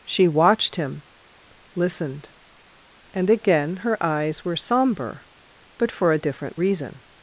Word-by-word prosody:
She 185 -2 +3
watched 170 +7 +4
him, 150 -4 -5 0.7
listened, 165 -5 -4 0.8
and 190 0 -1
again 185 -7 +3
her 220 +3 -2
eyes 155 -1 -1
were 175 -2 -3
somber, 245 - 0 0.5
but 235 -1 0
for 175 -3 +2
a 155 - +2
different 145 -2 -5
reason. 180 -4 -2
175 Hz, 125 wpm, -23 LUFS, 155-200 Hz, 0.8 s, watched